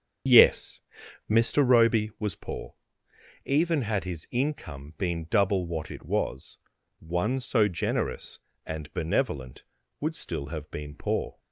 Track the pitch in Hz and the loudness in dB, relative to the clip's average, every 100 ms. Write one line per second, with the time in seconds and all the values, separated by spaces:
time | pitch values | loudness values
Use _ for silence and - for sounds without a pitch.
0 | _ _ 135 120 85 - - - _ - | _ _ 8 8 8 4 -10 -10 _ -20
1 | - - - 110 117 - 127 120 113 113 | -20 -20 2 2 4 2 4 6 6 2
2 | 107 _ 104 - - 65 60 _ _ _ | -2 _ -6 -4 -8 -6 -8 _ _ _
3 | _ _ - - - 143 165 160 107 104 | _ _ -20 -18 -2 0 2 0 0 -2
4 | 90 82 - 120 147 147 - 69 73 - | -2 -6 -4 -2 -2 -2 -8 -8 -10 -4
5 | 90 85 78 107 98 98 85 82 73 76 | -2 -2 0 2 2 0 0 -4 -6 -10
6 | 76 104 65 65 - - _ _ _ _ | -2 -2 -2 -6 -16 -20 _ _ _ _
7 | 82 87 104 131 - 117 107 87 104 127 | -4 -2 0 -2 -2 2 2 2 -2 0
8 | 71 62 - - _ _ - 80 73 - | -2 -4 -10 -14 _ _ -6 -6 -4 -4
9 | 80 104 135 73 64 64 _ _ _ _ | 0 0 0 -4 -8 -14 _ _ _ _
10 | 156 160 - 80 69 78 73 80 73 73 | -4 -4 -6 -4 -4 -6 -6 -8 -8 -6
11 | 101 107 60 _ _ | -2 -2 -4 _ _